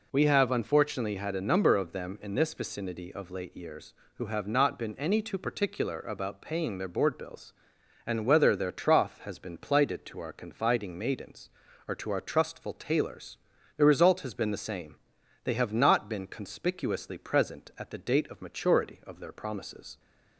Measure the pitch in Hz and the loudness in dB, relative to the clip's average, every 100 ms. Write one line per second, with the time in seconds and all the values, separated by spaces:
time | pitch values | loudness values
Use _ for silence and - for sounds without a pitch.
0 | _ 139 147 143 123 120 113 147 147 - | _ 2 4 6 4 2 4 4 4 0
1 | 110 98 101 95 101 175 165 104 90 95 | -2 -2 -2 -2 2 4 6 4 2 -4
2 | 90 101 104 104 160 - 113 - 95 87 | -6 -6 -4 0 -2 -2 -6 -4 -6 -6
3 | 90 - 90 92 92 - 82 78 - _ | -8 -10 -8 -8 -8 -10 -10 -10 -14 _
4 | - - 107 107 98 123 135 107 113 - | -20 -8 -4 -4 -2 2 0 0 -6 -4
5 | 151 214 214 185 123 - 202 - 101 82 | 0 0 0 -6 -6 -2 -4 0 -2 -2
6 | - 101 98 - - 165 147 95 95 98 | -6 -4 -4 -6 -6 -4 -2 -4 -4 0
7 | 151 - 78 - - _ _ _ _ _ | 0 0 -12 -12 -16 _ _ _ _ _
8 | - 113 110 156 135 98 92 - - 156 | -4 -2 4 6 6 2 -2 -2 4 4
9 | 101 - - 92 92 85 - 143 131 90 | 2 -6 -10 -10 -10 -12 0 2 2 0
10 | - 95 82 - 87 - 113 120 101 85 | -8 -10 -10 -10 -14 -2 0 2 -2 -4
11 | 117 131 - - - _ _ - - 101 | -4 -4 -6 -16 -20 _ _ -18 -8 -6
12 | 107 98 - 156 160 - 107 - - 160 | -2 -4 0 0 0 -4 -10 -10 -2 0
13 | 90 64 - - _ _ _ - 147 135 | 0 -4 -16 -20 _ _ _ 4 6 8
14 | 175 180 131 101 107 104 - 98 78 - | 6 6 -2 -2 -2 0 -4 -6 -8 -16
15 | _ _ _ _ - 117 117 110 143 185 | _ _ _ _ -4 0 0 4 4 4
16 | 104 104 95 - 98 - 180 180 123 95 | 0 -6 -6 -10 -10 -4 -4 -2 -2 -2
17 | - 90 - 147 120 73 - - 107 101 | -4 -12 0 2 2 -4 -16 -14 -12 -8
18 | - 139 147 - 90 - 180 143 - - | 0 0 0 -10 -10 -2 4 4 2 -10
19 | - 87 85 - 107 104 - - - - | -14 -12 -12 -8 -6 -6 -8 -14 -16 -18
20 | _ _ _ | _ _ _